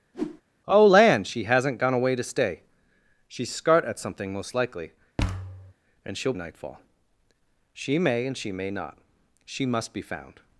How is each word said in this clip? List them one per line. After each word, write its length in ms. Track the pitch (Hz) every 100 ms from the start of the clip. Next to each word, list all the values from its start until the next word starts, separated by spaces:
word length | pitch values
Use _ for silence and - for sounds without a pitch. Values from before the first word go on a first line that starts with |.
| _ - - - _ _ -
"Oh, 200 | 202 214
land, 400 | 185 220 123 95
she 180 | 117
hasn't 340 | 113 127 135 110
gone 140 | 127
away 220 | 127 131
to 80 | 127
stay. 400 | 113 - 110 80 _ _ _ _ _ _ _
She's 240 | - 120
scart 320 | - - 165
at 140 | 117 104
something 340 | 104 92 98
most 220 | 98 98
likely, 380 | 123 123 90 80 _ _ - - - - - - _ _ _
and 120 | - 98
she'll 160 | 131 95
nightfall." 440 | 85 - 69 67 _ _ _ _ _ _ _ _ _
"She 240 | - - 151
may 280 | 170 120 131
and 120 | 127
she 140 | 110
may 180 | 92 95
not. 260 | 98 76 - _ _ _ _
She 220 | - - 131
must 260 | 117 -
be 100 | 104
found. 400 | - 82 67 - _